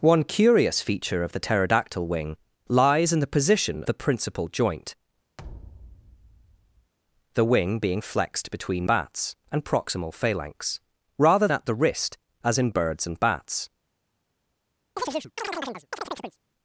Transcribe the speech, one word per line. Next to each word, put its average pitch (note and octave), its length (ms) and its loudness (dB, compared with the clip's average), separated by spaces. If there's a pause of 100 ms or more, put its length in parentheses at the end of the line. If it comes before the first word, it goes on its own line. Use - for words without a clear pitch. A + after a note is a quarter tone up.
One D#3+ 220 6
curious G3+ 580 4
feature - 400 -2
of E2+ 100 -2
the G2 80 -6
pterodactyl G2 680 0
wing D#2+ 280 -4 (320)
lies C#3+ 460 4
in D#3+ 60 2
the C#3+ 140 -2
position C#3+ 520 0
the - 80 -2
principal G2+ 540 -4
joint, G2 460 -2 (2500)
the A#2 120 4
wing G#2+ 340 2
being G2 220 0
flexed - 500 -4
between F2+ 380 -2
bats F#2+ 520 -2 (120)
and - 160 -4
proximal F2 480 -2
phalanx, F2+ 680 -4 (360)
rather F#3 340 6
at - 160 -2
the A#2+ 80 0
wrist - 420 -2 (280)
as A#2 160 2
in B2 100 2
birds E2 380 0
and E2 100 -6
bats. - 520 -2 (3000)